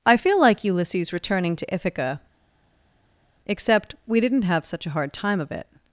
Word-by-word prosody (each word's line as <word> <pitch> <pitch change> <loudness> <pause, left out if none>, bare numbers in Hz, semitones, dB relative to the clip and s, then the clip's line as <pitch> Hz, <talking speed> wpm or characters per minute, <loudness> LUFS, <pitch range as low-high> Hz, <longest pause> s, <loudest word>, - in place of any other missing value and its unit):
I 235 +1 +8
feel 380 +10 +3
like 235 - +6
Ulysses 175 -3 -1
returning 175 -1 -1
to 185 - -6
Ithaca, 150 -7 -4 1.3
except 210 +2 +1
we 230 0 +3
didn't 255 +1 +2
have 165 -4 0
such 170 +1 -8
a 165 - -6
hard 145 -2 -3
time 205 -3 -1
of 145 - -8
it. - - -9
185 Hz, 170 wpm, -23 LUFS, 165-220 Hz, 1.3 s, I